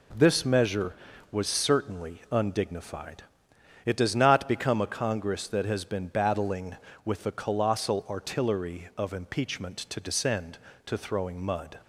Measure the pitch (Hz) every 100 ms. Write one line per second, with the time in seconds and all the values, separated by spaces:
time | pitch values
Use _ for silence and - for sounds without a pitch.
0 | _ 110 160 - 131 127 113 101 90 -
1 | - - - 104 101 - - 139 - 92
2 | 82 85 - 120 104 98 87 87 - 73
3 | 73 76 - _ _ _ - - - 117
4 | 117 110 135 135 - 120 135 113 101 -
5 | 117 110 101 92 - 104 98 104 92 98
6 | 90 107 104 104 101 92 92 82 - -
7 | 110 101 107 - - 104 107 110 - 104
8 | - 98 - - 120 98 87 85 90 -
9 | 98 95 87 - 127 - 92 87 - -
10 | - - 135 104 85 - - - - 107
11 | - 104 90 90 95 87 80 -